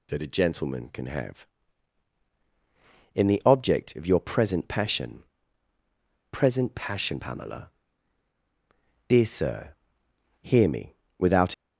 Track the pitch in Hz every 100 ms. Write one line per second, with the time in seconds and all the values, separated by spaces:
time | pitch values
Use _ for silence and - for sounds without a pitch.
0 | - 73 76 - 87 76 73 65 60 -
1 | 64 73 50 50 - _ _ _ _ _
2 | _ _ _ _ _ _ _ _ _ _
3 | _ - 101 101 127 135 117 76 - -
4 | 82 87 - - 107 87 - - 104 -
5 | 60 57 _ _ _ _ _ _ _ _
6 | _ _ _ - 135 123 123 - - 101
7 | - 67 - 60 - 57 - _ _ _
8 | _ _ _ _ _ _ _ _ _ _
9 | _ 123 110 - 71 53 71 _ _ _
10 | _ _ _ _ - 123 95 60 50 _
11 | _ _ 90 92 92 - _